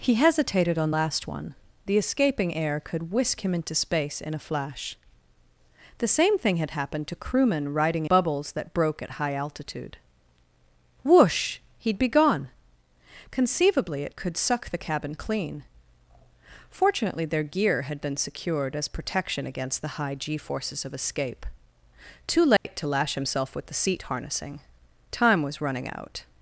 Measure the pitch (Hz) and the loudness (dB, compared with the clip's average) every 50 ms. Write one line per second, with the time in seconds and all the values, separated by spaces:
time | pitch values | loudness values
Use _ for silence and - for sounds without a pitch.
0 | - - 233 220 277 330 311 - 285 - - 190 175 170 165 160 156 156 156 156 | 4 4 4 6 6 6 6 4 0 2 2 2 2 4 2 2 2 2 2 2
1 | 156 160 - - - - 147 143 151 165 143 - _ - _ _ _ - 196 208 | 0 0 -2 -4 -6 -6 -8 -6 -8 -10 -12 -14 _ -20 _ _ _ 2 2 2
2 | 196 - - - 277 285 269 - 190 170 - 165 156 151 147 151 - - - 160 | 2 0 0 2 2 2 2 2 -2 -2 -2 -2 -2 -2 -2 -4 -4 -4 -6 -6
3 | 165 165 185 240 254 - - - - 190 180 170 160 - 160 - - - 175 160 | -4 -2 0 0 0 0 -2 -2 -2 0 0 0 -2 -4 -4 -4 -2 0 0 0
4 | 143 147 - - - 151 156 147 - - 160 143 139 139 135 - - - - _ | 0 -2 -6 -8 -6 -6 -6 -6 -4 -4 -4 -4 -4 -6 -8 -10 -10 -12 -12 _
5 | _ - _ _ _ _ _ _ _ _ _ _ _ _ _ _ - - - - | _ -20 _ _ _ _ _ _ _ _ _ _ _ _ _ _ -20 -20 -6 -4
6 | 233 220 - - 330 403 427 359 - 214 180 165 160 147 - 160 139 - - 151 | -2 0 2 4 4 4 4 4 2 2 2 2 -2 -2 -2 -6 -4 -4 -4 -6
7 | 151 - 170 - - - - 262 269 240 175 151 143 143 143 151 151 165 165 160 | -6 -6 -8 -10 -6 0 2 2 4 4 2 0 -2 -2 0 2 2 2 2 0
8 | 156 151 180 185 175 170 147 143 147 - - 151 - - _ 170 160 156 151 - | 2 4 4 4 4 2 -2 -2 -6 -6 -8 -8 -8 -2 _ 2 2 2 0 -4
9 | - - - - 151 143 139 139 143 151 _ - 143 - - - 120 - - - | -10 -10 -6 -4 -4 -2 -2 -2 -4 -6 _ -12 -14 -10 -10 -10 -12 -12 -16 -20
10 | _ _ _ _ _ _ _ _ _ _ _ _ _ _ _ _ _ _ _ _ | _ _ _ _ _ _ _ _ _ _ _ _ _ _ _ _ _ _ _ _
11 | - 269 339 359 226 160 - - - - - - _ _ - _ - 226 202 202 | 4 8 10 10 10 8 4 -2 -4 -6 -8 -10 _ _ -20 _ -2 -2 0 2
12 | 262 240 - 294 311 302 202 143 135 131 - _ _ _ _ _ _ _ _ _ | 0 4 6 6 6 6 4 2 -2 -8 -14 _ _ _ _ _ _ _ _ _
13 | _ - - - - - - - 254 233 - - 349 392 381 277 190 180 156 139 | _ -20 -20 -20 -20 -6 -2 0 0 0 2 4 4 4 4 4 -2 0 -6 -6
14 | 143 - - - - 175 165 - - - 247 233 - - - 165 - - 156 151 | -6 -8 -8 -6 -6 -4 -4 -2 0 0 0 -2 -2 -8 -8 -6 -4 -4 -4 -2
15 | - 143 151 - - - 220 220 175 147 151 147 - - _ - _ _ _ _ | -2 -6 -8 -8 -4 -2 -2 -2 -2 -4 -8 -10 -14 -16 _ -20 _ _ _ _
16 | _ _ - - - - _ _ _ - - - - - - - 370 403 392 - | _ _ -20 -20 -20 -20 _ _ _ -20 -20 -20 -20 -20 -2 2 2 2 4 2
17 | 226 190 - 160 165 151 160 156 151 147 - 185 208 208 156 123 131 131 151 143 | -2 -2 -2 -2 -4 0 0 -2 -2 -2 -2 0 2 2 2 2 -2 -4 -8 -6
18 | - 147 139 - - 143 - - - 175 165 147 139 131 - 147 147 - - - | -4 -4 -4 -4 -4 -6 -8 -6 -4 -2 -2 0 -2 -2 -4 -6 -6 -6 -6 -8
19 | - - - 190 180 - - - 135 131 131 139 131 135 - - - 151 - - | -8 -2 -4 -4 -2 -2 -6 -6 -6 -6 -6 -6 -6 -6 -6 -6 -6 -8 -6 -4
20 | 147 139 139 135 - - 156 151 - - 143 135 - - - - - 135 - - | -6 -6 -6 -6 -6 -6 -6 -6 -4 -6 -6 -6 -6 -6 -8 -8 -8 -8 -8 -6
21 | - - - - 139 127 110 - - - - - - _ _ _ _ - _ - | -6 -4 -4 -4 -4 -4 -6 -8 -10 -10 -10 -10 -20 _ _ _ _ -20 _ -20
22 | - - - - - - - 320 349 285 226 - - - - - - 143 143 135 | -20 -20 -20 -14 -8 0 2 4 6 6 6 4 4 -2 -10 -6 -4 -2 0 0
23 | 147 - - 143 135 - - 139 131 - - 143 - - - - - 190 185 - | -2 -2 -2 -4 -4 -2 -2 -2 -4 -2 -6 -10 -10 -8 -6 -2 0 0 -2 -2
24 | - - 131 123 117 135 - - - 139 143 139 - - - _ - _ _ _ | -4 -6 -6 -6 -6 -6 -6 -6 -6 -8 -12 -14 -18 -20 -20 _ -20 _ _ _
25 | _ _ - - 240 233 208 170 147 139 143 - 151 139 131 123 127 - - - | _ _ 0 4 4 6 6 4 2 -2 -4 -4 -4 -2 -2 -4 -6 -8 -10 -10
26 | - - _ - - _ _ _ | -12 -12 _ -16 -16 _ _ _